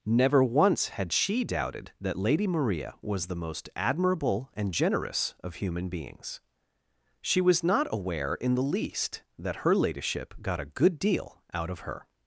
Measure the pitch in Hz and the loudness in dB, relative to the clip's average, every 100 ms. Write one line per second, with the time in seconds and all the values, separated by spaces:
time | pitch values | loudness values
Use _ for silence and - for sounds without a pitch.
0 | 110 117 131 139 127 123 196 165 - - | 2 4 6 6 6 6 4 4 -2 -4
1 | 87 - - 233 240 82 65 55 - _ | -2 -2 0 0 0 -2 -2 -6 -12 _
2 | 95 - 101 160 208 170 127 82 55 - | -4 0 2 2 2 2 2 0 -2 -8
3 | - 98 90 87 82 80 - - 101 147 | -4 -4 -2 -4 -4 -6 -8 -4 -2 0
4 | 185 175 139 104 131 - 101 85 170 202 | 0 0 0 -2 -4 -4 -2 0 0 0
5 | - - - - 90 - 98 85 90 85 | -4 -4 -6 -6 -12 -4 -4 -2 -4 -6
6 | 65 - - - _ _ _ _ _ _ | -8 -12 -14 -16 _ _ _ _ _ _
7 | _ _ - 185 180 170 170 226 302 104 | _ _ 0 4 4 4 2 0 0 -2
8 | 90 80 69 82 127 123 139 196 143 - | -2 -2 -2 0 2 2 2 0 -2 -4
9 | - - _ - 90 85 165 196 98 76 | -6 -8 _ -8 -6 -2 2 2 2 -2
10 | - - - - 98 85 73 - - 156 | -6 -6 -8 -6 -4 -4 -6 2 2 4
11 | 202 151 - - _ - 82 - - - | 0 0 -4 -16 _ -6 -4 -6 -8 -10
12 | - _ | -12 _